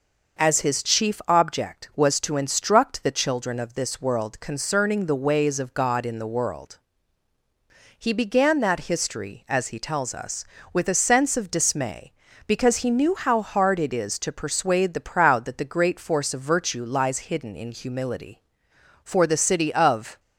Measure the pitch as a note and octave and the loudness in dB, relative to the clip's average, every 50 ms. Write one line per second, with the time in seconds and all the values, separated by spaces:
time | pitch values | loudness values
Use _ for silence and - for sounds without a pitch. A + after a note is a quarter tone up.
0 | _ _ _ _ _ _ _ - D#3 D#3 D3+ - - D3 C#3 - - - - - | _ _ _ _ _ _ _ 2 2 4 4 2 0 0 -2 -2 0 0 2 2
1 | A3+ G#3 G#3 - - - E3+ E3+ E3+ D#3+ - - A2+ - - _ - - _ - | 2 -2 -2 -4 0 4 4 4 4 4 0 -6 -6 -6 -10 _ -20 -12 _ 2
2 | D3 C#3+ C#3+ - - - D3+ C#3+ C#3 C#3 - - - - G3+ A3+ C#4 - - - | 2 2 4 0 -2 -2 -2 -2 -2 -2 -4 -4 0 6 6 6 6 4 -6 -4
3 | _ C#3+ B2+ - - C#3+ B2+ B2 - B2+ A#2+ A#2+ A#2+ A2+ A#2+ C3+ C3 - - - | _ -2 -2 0 -2 -2 -2 -2 -4 -4 -4 -4 -6 -6 -4 -6 -4 -4 -6 -4
4 | C3 C3 B2 A2+ G#2+ A2 - - - - D3 C#3 - - G3+ G3+ G#3 G#3 G#3+ G#3 | -2 -2 -2 0 -2 -6 -8 -12 -10 -8 -8 -6 -4 0 0 0 2 2 0 -2
5 | F#3+ D#3 D3 C3 C3+ D3 D3 D3+ D3+ D3 C#3 C3+ C3+ B2+ _ - C3 B2+ A#2+ B2 | 0 0 -2 0 2 2 2 4 2 2 0 -2 -6 -6 _ -2 0 0 0 -2
6 | A#2+ A#2+ A#2 A2 A2 A2 A2+ A#2+ B2 G#2 E2+ C#2 C2+ _ - _ _ _ _ _ | -2 -4 -6 -6 -8 -4 -2 -2 -2 -2 -4 -8 -14 _ -20 _ _ _ _ _
7 | _ _ _ _ _ _ _ _ _ _ _ _ _ _ _ _ _ - _ _ | _ _ _ _ _ _ _ _ _ _ _ _ _ _ _ _ _ -20 _ _
8 | - A3+ A3+ G3+ B3 G3+ - B3+ C4+ D4+ D#4+ D4 A#3+ F#3+ F3+ - - - F3 D#3+ | -4 -2 -2 -2 -4 0 2 2 4 4 2 2 2 0 0 -2 -2 -4 -2 -2
9 | - - - A2+ G2+ G2+ G2+ - _ - C3+ C3 B2 - - A2+ - - D#3 D3 | -2 -6 -6 -8 -10 -10 -12 -16 _ -2 -2 -2 -2 -4 -10 -10 -8 -6 -4 -4
10 | C3 - - - - - - - - - - - - - - F3+ F3 - F#3 - | -4 -6 -8 -10 -10 -10 -10 -10 -12 -14 -20 -20 -20 -4 -2 -2 0 2 0 0
11 | - - A#3+ B3+ C#4+ C#4 - B3 G#3 F3+ - E3 - - - D3+ C3 A2 D#2+ - | 4 4 4 4 4 2 -2 -4 -4 -2 -2 0 0 0 0 -2 -4 -6 -6 -12
12 | - - _ _ _ _ - - - - G#3+ - B3+ A#3+ A#3 - - B3 A#3+ B3 | -16 -20 _ _ _ _ -20 -20 -2 -2 0 4 4 4 4 4 0 0 2 2
13 | C#4+ E4 F#4+ - - C#4 A#3+ A3+ G#3 - - G3+ F#3+ F#3+ G3 F3 D#3 C3 B2+ A#2+ | 2 2 0 0 0 0 0 0 0 -2 0 2 4 4 4 2 0 -2 -2 -4
14 | G#2 G#2 - - - D#3 C#3+ - - D3 - - - F#3 F3+ F3+ F#3+ F#3 E3 D3 | -4 -4 -6 -6 -6 -8 -6 -6 -6 -4 -4 -4 0 2 2 2 2 0 -2 -6
15 | - - - F#3 E3+ D3+ C3 A#2 A#2+ B2 A#2+ - D3+ C3+ - E3+ F3 F3+ - - | -8 -4 2 6 6 6 6 4 0 -6 -6 -6 -8 -4 0 0 2 2 0 -4
16 | - - E3+ D3 C#3 - - C3 C3 C#3+ E3 F3+ - - - A#2+ A#2+ A#2 B2+ C3+ | -4 -2 -2 -2 0 -4 -6 -6 0 0 0 0 0 -4 -6 -6 -6 -2 0 0
17 | C3 C3 C3 - - - E3+ D#3+ - A2 G2 D2+ A2 A#2 A2+ - - B2+ B2+ C3 | 0 0 -2 -4 -6 -6 -6 -6 -6 -8 -10 -10 -12 -12 -12 -10 -10 -8 -6 -6
18 | C3 B2+ A2+ F#2 - F2+ A2 _ _ _ _ _ _ _ _ _ _ _ _ _ | -4 -4 -6 -8 -8 -16 -20 _ _ _ _ _ _ _ _ _ _ _ _ _
19 | _ - - F#3+ E3+ D#3 D#3+ D3 - - F#3+ E3 D#3+ D3+ - D3 E3 D3 B2 A2 | _ -2 2 2 4 4 4 0 2 0 2 0 0 0 2 4 4 4 4 2
20 | A#2+ - - _ _ _ _ | -6 -14 -18 _ _ _ _